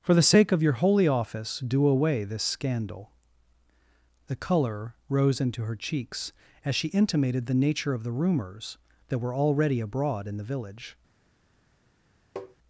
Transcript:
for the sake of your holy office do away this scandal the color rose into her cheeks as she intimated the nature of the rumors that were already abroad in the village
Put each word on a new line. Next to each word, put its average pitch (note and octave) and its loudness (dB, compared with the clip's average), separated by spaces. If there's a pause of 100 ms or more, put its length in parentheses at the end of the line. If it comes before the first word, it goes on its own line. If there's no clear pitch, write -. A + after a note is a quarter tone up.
for - 2
the E3+ 6
sake G#3+ 6
of D#3+ 2
your D3+ 4
holy F#3+ 2
office A#2 -4
do C3 2
away C#3 2
this G#2 -6
scandal G#2+ -6 (1160)
the C3+ -4
color A#2 -2 (140)
rose C#3 2
into B2 -2
her A2+ -4
cheeks - -8 (320)
as C3+ -2
she - -2
intimated C3+ 2
the B2+ -2
nature C#3+ 2
of A2+ -6
the A#2+ -6
rumors A#2+ -2 (320)
that C3 -2
were B2 -4
already C#3+ 2
abroad A2+ -4
in G#2 -6
the G#2 -6
village A2+ -10 (1700)